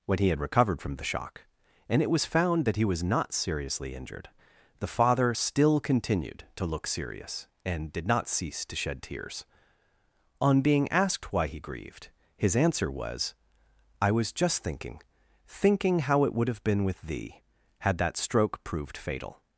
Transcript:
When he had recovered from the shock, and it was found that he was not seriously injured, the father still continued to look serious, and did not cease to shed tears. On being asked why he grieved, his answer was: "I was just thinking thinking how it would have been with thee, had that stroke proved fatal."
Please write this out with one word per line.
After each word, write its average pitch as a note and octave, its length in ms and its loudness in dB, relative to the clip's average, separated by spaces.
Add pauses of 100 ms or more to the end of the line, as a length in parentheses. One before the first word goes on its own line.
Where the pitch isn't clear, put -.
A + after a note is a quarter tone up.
When F#2+ 140 2
he G2 100 6
had D#2 100 2
recovered F2 420 2
from C#2+ 140 -4
the - 80 -10
shock, - 420 -8 (420)
and C3 140 4
it A#2 80 2
was D3 160 2
found E3+ 400 2
that A2 100 2
he G#2+ 100 2
was F2 180 0
not G#2 300 0
seriously - 600 -4
injured, B1+ 360 -10 (500)
the G2+ 80 -4
father B2 480 4
still D3 480 2
continued A2 640 0 (100)
to F#2+ 100 -2
look D#2+ 220 -4
serious, G#1+ 600 -8 (180)
and D#2+ 260 -4
did E2 160 -6
not A#2 220 0
cease - 360 -6
to - 120 -10
shed C#2 260 -6
tears. - 420 -10 (960)
On C3+ 200 6
being C#3+ 280 4
asked - 440 -2
why E2+ 140 2
he D#2 120 -8
grieved, A1 500 -12 (280)
his G2 180 2
answer C3+ 340 2
was: A#1+ 460 -6 (640)
"I G#2 120 4
was A2+ 180 0
just - 320 -2
thinking C2+ 400 -8 (420)
thinking F#3+ 540 2
how C#3+ 240 2
it C3 100 2
would A#2 140 0
have A#2 160 -4
been G2+ 220 2
with F#2+ 160 -2
thee, C2 400 -8 (380)
had F#2+ 180 0
that E2+ 180 -2
stroke - 480 0
proved D2 340 -6
fatal." - 440 -8 (160)